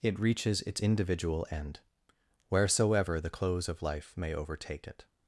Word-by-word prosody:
It 105 -4 0
reaches 110 -2 +2
its 105 - -4
individual 90 -6 +1
end, 75 -1 -8 0.7
wheresoever 100 -2 +4
the 80 +1 -5
close 90 0 -2
of 85 -1 -6
life 75 0 -5
may 80 -3 -4
overtake 75 - -7
it. - - -16
90 Hz, 150 wpm, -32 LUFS, 80-105 Hz, 0.7 s, wheresoever